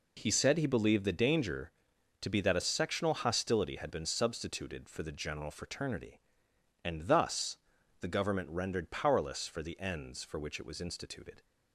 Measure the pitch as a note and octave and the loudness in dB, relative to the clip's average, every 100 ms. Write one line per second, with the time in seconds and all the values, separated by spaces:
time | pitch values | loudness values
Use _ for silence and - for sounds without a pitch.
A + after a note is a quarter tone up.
0 | _ - A2 - C3 D#3+ D3+ B2 G#2+ G#2+ | _ -4 0 4 4 4 4 4 6 6
1 | G2 E2+ A#2 D#3+ G#2 C2+ - _ _ _ | 4 2 2 4 0 -4 -8 _ _ _
2 | _ _ G2+ G#2 F#2+ F2 - - D#3 - | _ _ 0 2 4 2 2 0 0 2
3 | E3 D3+ B2 - - A2+ E2 C2+ D2+ D2+ | 0 2 2 0 2 2 2 -4 -8 -6
4 | E2 - A#2 - - - C#2+ C#2 C2 - | -4 0 0 0 -8 -6 -8 -10 -10 -8
5 | D#2 D2 E2+ D2+ D2+ - - - C#3 G2 | -8 -6 -6 -4 -8 -10 -12 -6 -4 -4
6 | B1 - _ _ _ _ _ _ - E3 | -8 -18 _ _ _ _ _ _ -6 -4
7 | F2 D#3+ - - - - _ _ _ _ | 4 4 4 -2 -6 -8 _ _ _ _
8 | F#2+ G2+ G2 F#2+ D2 E2+ F#2+ F#2 E2 - | -2 0 2 0 -2 -2 0 -2 -4 2
9 | D3+ A#2+ C#2+ - - E2+ D#2 - F#2+ E2 | 4 4 2 -6 -6 -6 -6 -6 -4 -4
10 | B1+ D2 - D#2+ D2 - - D#2+ F2 - | -6 -12 -8 -6 -6 -8 -10 -6 -6 -6
11 | - - - - _ _ _ | -10 -12 -14 -18 _ _ _